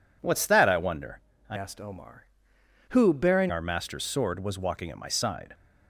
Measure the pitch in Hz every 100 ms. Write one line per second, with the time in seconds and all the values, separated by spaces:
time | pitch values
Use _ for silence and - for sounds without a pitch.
0 | _ _ - 165 - 208 117 90 90 78
1 | 69 - _ _ _ 107 98 - 104 95
2 | - - _ _ _ _ _ _ _ 254
3 | 220 143 175 185 185 85 85 85 - 69
4 | - 139 107 90 98 95 92 85 85 52
5 | 71 - 117 82 50 - _ _